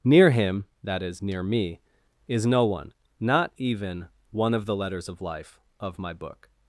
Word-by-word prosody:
Near 165 +7 +10
him, 100 -5 +1 0.2
that 95 -1 -3
is 90 0 -7
near 95 -2 -4
Me, 100 -4 -1 0.5
is 115 -2 0
no 120 0 +5
one, 100 -5 -3 0.3
not 145 +10 +3
even 100 -9 -4 0.2
one 110 +1 +1
of 110 -3 0
the 105 -1 -1
Letters 95 -2 -5
of 95 0 -13
Life 80 -4 -9 0.2
of 95 -3 -8
My 90 -2 -7
book. 85 - -15
100 Hz, 180 wpm, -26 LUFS, 90-115 Hz, 0.5 s, Near